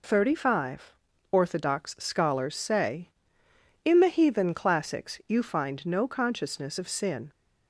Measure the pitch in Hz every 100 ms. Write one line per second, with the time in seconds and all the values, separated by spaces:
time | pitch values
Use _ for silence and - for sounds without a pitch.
0 | - 208 208 311 262 202 131 143 - _
1 | _ _ _ 190 175 170 147 139 - -
2 | - - 160 135 131 - - 214 117 147
3 | 175 _ _ _ _ _ _ _ 311 349
4 | 359 - 311 214 180 165 196 165 - -
5 | - - - 226 233 165 139 135 175 180
6 | 254 - 240 233 - - 143 - 180 -
7 | 202 131 143 _ _ _